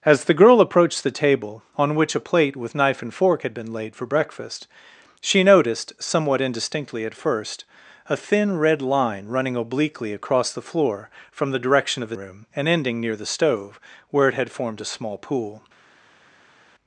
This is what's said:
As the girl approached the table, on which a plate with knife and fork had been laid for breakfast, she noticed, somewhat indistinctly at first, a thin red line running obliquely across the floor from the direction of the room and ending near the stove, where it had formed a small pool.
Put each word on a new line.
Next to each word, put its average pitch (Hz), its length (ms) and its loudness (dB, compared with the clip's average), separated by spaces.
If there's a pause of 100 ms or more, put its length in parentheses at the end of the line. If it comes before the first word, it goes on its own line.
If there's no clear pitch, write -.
As 151 200 4
the 180 100 2
girl 214 280 8
approached 170 420 2
the 135 80 0
table, 113 500 0 (140)
on 147 180 0
which 151 220 0
a 143 40 0
plate 151 360 0
with 120 180 -10
knife 139 300 0
and 117 100 -10
fork 185 300 2
had 120 100 -6
been 113 180 -10
laid 110 220 -8
for 123 140 -8
breakfast, 123 580 -4 (560)
she 190 220 2
noticed, 170 560 4
somewhat 143 420 0
indistinctly 127 640 -6
at 110 80 -8
first, - 520 -6 (440)
a 139 80 0
thin 208 400 0
red 156 240 2
line 123 460 -2
running 127 280 -2
obliquely 123 560 -4
across 123 420 0
the - 140 -12
floor 110 440 -2 (200)
from 139 200 -4
the 131 80 -2
direction 131 420 0
of 110 80 -10
the 113 80 -8
room 98 320 -14 (100)
and 143 140 -4
ending 131 320 0
near 113 160 -2
the 101 80 -12
stove, 104 560 -2 (300)
where 139 180 4
it 127 60 0
had 127 180 -4
formed 110 300 -8
a - 120 -8
small 107 220 -8
pool. 113 480 -8 (1200)